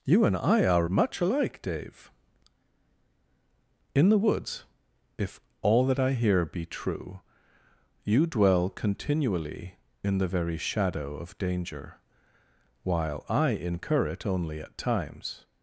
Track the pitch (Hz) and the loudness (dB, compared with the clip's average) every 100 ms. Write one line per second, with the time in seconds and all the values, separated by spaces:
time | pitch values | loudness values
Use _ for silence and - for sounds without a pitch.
0 | - 196 160 92 143 226 110 87 85 101 | 4 4 4 2 2 2 4 4 4 2
1 | 254 - 180 277 240 - - 160 - - | 0 0 -2 0 -2 -4 -6 -6 -8 -16
2 | - _ _ _ _ _ _ _ _ _ | -20 _ _ _ _ _ _ _ _ _
3 | _ _ _ _ _ _ _ _ _ 135 | _ _ _ _ _ _ _ _ _ 2
4 | 185 214 208 90 90 - - _ _ _ | 4 4 2 0 -4 -14 -16 _ _ _
5 | _ - 98 - _ _ 104 117 131 131 | _ -6 -6 -6 _ _ 2 2 2 0
6 | 131 127 117 92 80 85 82 - - 82 | 0 2 2 2 2 -4 -8 -6 -6 -6
7 | 85 92 _ _ _ _ _ _ _ _ | -10 -14 _ _ _ _ _ _ _ _
8 | - 113 165 110 98 90 90 - 107 98 | 0 2 2 4 4 4 0 -2 -2 -2
9 | - 151 135 90 76 - 90 _ _ _ | -2 0 0 -2 -4 -8 -12 _ _ _
10 | 101 95 92 90 85 80 - - 95 82 | -2 0 0 0 0 -2 -4 -2 -2 -2
11 | 71 73 85 - 92 90 87 73 76 - | -6 -8 -10 -6 -2 -2 -4 -10 -12 -18
12 | _ _ _ _ _ _ _ _ 92 85 | _ _ _ _ _ _ _ _ -2 0
13 | 78 71 - 117 151 107 87 85 - 151 | -2 -6 -4 0 0 0 -2 -4 -2 0
14 | 80 85 107 92 82 78 76 - - 110 | 0 -2 -2 -2 -2 -6 -10 -8 -2 -2
15 | 73 76 - - _ _ | -2 -10 -14 -14 _ _